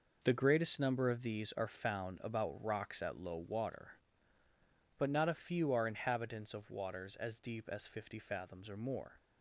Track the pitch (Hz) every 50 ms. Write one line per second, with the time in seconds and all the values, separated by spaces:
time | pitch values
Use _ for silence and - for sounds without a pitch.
0 | _ _ _ _ _ 131 123 120 127 139 151 165 170 165 - - 143 135 131 131
1 | 131 123 120 117 123 117 110 107 107 - - - 113 107 - - - 117 104 98
2 | 92 92 92 - - 110 110 110 110 85 73 80 90 110 107 101 101 - - -
3 | - 85 60 62 90 90 85 82 85 - 107 113 113 90 - - - - - -
4 | _ _ _ _ _ _ _ _ _ _ _ _ _ _ _ _ _ _ _ -
5 | 143 139 143 147 160 165 156 - - - 175 170 165 143 127 117 113 113 110 -
6 | - 127 123 117 117 117 120 110 107 - - 107 104 - 110 104 98 92 90 92
7 | 92 95 - - - 117 110 - - 123 117 110 - - - 104 - - - 110
8 | 104 - - 110 - - 104 92 92 90 95 90 98 110 98 101 113 131 131 101
9 | 65 - - - _ _ _ _